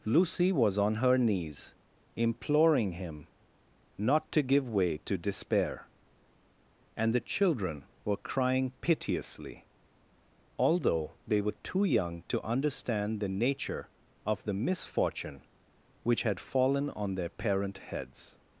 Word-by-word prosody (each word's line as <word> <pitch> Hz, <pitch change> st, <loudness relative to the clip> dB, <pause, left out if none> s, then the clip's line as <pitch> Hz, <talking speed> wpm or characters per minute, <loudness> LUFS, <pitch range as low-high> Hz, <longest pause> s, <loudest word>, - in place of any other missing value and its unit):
Lucy 175 Hz, -, +4 dB
was 115 Hz, -, +3 dB
on 105 Hz, +2 st, +2 dB
her 125 Hz, +3 st, +4 dB
knees, 95 Hz, -, -1 dB, 0.4 s
imploring 120 Hz, -, +3 dB
him 85 Hz, -5 st, -8 dB, 0.7 s
not 135 Hz, +10 st, +1 dB
to 155 Hz, -, +4 dB
give 135 Hz, 0 st, +2 dB
way 95 Hz, -8 st, +1 dB
to 100 Hz, -, -2 dB
despair; 95 Hz, +3 st, 0 dB, 1.1 s
and 115 Hz, +1 st, +1 dB
the 125 Hz, -, +4 dB
children 110 Hz, -, 0 dB, 0.2 s
were 105 Hz, -1 st, 0 dB
crying 130 Hz, 0 st, 0 dB
piteously, 165 Hz, -2 st, -2 dB, 0.9 s
although 85 Hz, -, +2 dB, 0.2 s
they 105 Hz, -2 st, +3 dB
were 105 Hz, +1 st, -1 dB
too 190 Hz, +2 st, 0 dB
young 90 Hz, -, +1 dB
to -, -, -1 dB
understand 115 Hz, -4 st, -1 dB
the 100 Hz, -2 st, -2 dB
nature 120 Hz, +8 st, -1 dB, 0.4 s
of 105 Hz, -1 st, -1 dB
the 105 Hz, -, -2 dB
misfortune 105 Hz, -, -1 dB, 0.6 s
which 120 Hz, 0 st, +2 dB
had 105 Hz, -6 st, 0 dB
fallen 135 Hz, +2 st, +1 dB
on 100 Hz, -2 st, -3 dB
their 90 Hz, -2 st, -3 dB
parent' 100 Hz, 0 st, -2 dB
heads. 65 Hz, -1 st, -9 dB
110 Hz, 125 wpm, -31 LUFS, 95-135 Hz, 1.1 s, Lucy